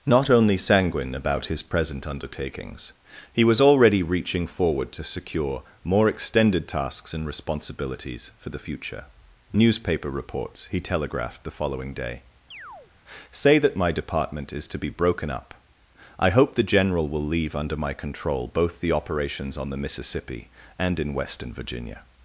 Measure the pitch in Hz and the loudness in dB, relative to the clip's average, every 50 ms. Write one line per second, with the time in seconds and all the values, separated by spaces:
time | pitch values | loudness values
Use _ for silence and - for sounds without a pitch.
0 | _ 117 117 127 139 135 127 117 113 107 98 92 - - 107 98 92 85 76 76 | _ 4 4 4 6 6 6 6 6 6 4 2 4 4 4 4 4 2 0 -2
1 | 65 65 64 69 69 71 69 67 - - 82 78 - _ - 85 80 78 73 67 | -4 -4 -6 -4 -2 -2 -2 -2 -2 -4 -4 -6 -4 _ 0 0 0 0 -4 -8
2 | - 78 69 69 - - - - 67 67 - - 50 50 - - - - - _ | -8 -8 -8 -8 -8 -10 -8 -8 -8 -8 -8 -10 -12 -12 -10 -10 -10 -10 -10 _
3 | _ - - - - _ _ 117 117 113 113 110 139 143 143 135 120 110 101 98 | _ -20 -20 -20 -20 _ _ 4 4 6 6 8 8 8 8 10 8 8 8 4
4 | 87 80 90 87 - - - 87 85 - - - 92 82 73 67 64 - - - | 2 0 0 -2 -2 -2 -2 -2 -2 -4 -2 0 2 2 2 0 -2 -4 -6 -8
5 | 78 - - 90 - - - 82 73 69 67 62 - - - _ _ 82 92 104 | -6 -6 -8 -8 -8 -6 -4 -4 -2 -2 -4 -6 -10 -16 -20 _ _ 2 4 4
6 | 110 107 - - - - - 113 110 110 92 85 76 - - 76 69 65 - - | 4 4 2 0 -6 0 2 4 4 6 4 2 -2 -2 -4 -4 -2 -2 -6 -8
7 | - - - 78 78 76 71 - - - 78 73 - - 65 - 73 65 65 - | -8 -6 -6 -6 -6 -6 -8 -8 -6 -4 -4 -4 -4 -8 -6 -6 -6 -6 -6 -8
8 | - 69 62 58 - - - _ - - 76 71 - - 71 62 - - 53 52 | -8 -10 -8 -10 -10 -12 -12 _ -12 -12 -12 -10 -8 -8 -8 -8 -8 -12 -12 -12
9 | - - _ - - - - _ _ _ - 101 113 117 110 - - - 82 76 | -14 -18 _ -20 -20 -20 -20 _ _ _ 4 4 6 6 4 2 0 -2 -2 -2
10 | - 73 67 69 65 - - 67 60 - - - - - - 90 - - 92 82 | -2 -6 -6 -6 -8 -6 -8 -8 -8 -8 -8 -10 -8 -4 -6 -6 -4 -2 -2 -2
11 | 73 71 - 65 58 60 - - _ 78 - - 78 71 67 65 65 67 67 65 | -2 -4 -4 -6 -6 -6 -10 -12 _ -14 -8 -4 -4 -4 -4 -6 -8 -10 -8 -8
12 | 64 60 60 62 _ _ _ _ _ _ - - 1077 - 932 698 508 _ _ _ | -8 -8 -10 -12 _ _ _ _ _ _ -20 -18 -18 -18 -18 -20 -20 _ _ _
13 | _ - - - - _ - - - 143 151 151 143 135 - 95 90 87 82 - | _ -20 -20 -20 -20 _ -4 4 6 6 6 6 4 2 0 2 0 0 0 -2
14 | - - - 80 71 - 73 76 71 - - 73 - - - 76 80 76 - - | -6 -4 -2 -2 -2 -2 -6 -10 -10 -8 -8 -8 -6 -6 -6 -6 -6 -8 -4 0
15 | 85 90 87 - - 76 65 60 - _ - _ _ _ _ _ _ _ _ _ | 0 0 2 0 -4 -6 -6 -8 -10 _ -20 _ _ _ _ _ _ _ _ _
16 | - - - - - 95 87 - - - - - 110 92 104 95 95 95 90 85 | -20 -20 -6 0 0 2 4 4 4 4 4 0 0 4 4 4 4 4 2 0
17 | 78 71 76 76 76 76 82 85 80 76 - 73 76 73 76 76 76 71 69 - | 0 0 -2 -4 -2 0 0 0 -2 -2 -4 -4 -4 -4 -4 -4 -4 -4 -6 -6
18 | - 73 69 - - 82 71 64 64 60 _ 82 85 82 - - - 82 78 76 | -8 -10 -10 -6 -4 -4 -2 -2 -4 -2 _ 0 0 0 0 -2 -2 0 0 0
19 | - - 80 76 71 71 - - 73 69 67 69 67 69 69 69 71 71 - - | -2 -2 -4 -2 -2 -4 -4 -6 -6 -6 -6 -6 -6 -6 -6 -6 -4 -4 -4 -2
20 | 69 - - 67 - - 65 57 - - _ - - - - - 90 90 90 80 | -2 -4 -4 -4 -6 -8 -12 -12 -12 -16 _ -20 -20 -20 -6 -4 -2 -2 0 0
21 | 73 73 69 67 69 - - - - 64 62 - 62 - 64 60 60 55 50 - | -2 -2 -2 -4 -4 -4 -6 -8 -8 -12 -10 -10 -10 -8 -8 -10 -10 -10 -14 -16
22 | - _ _ _ | -18 _ _ _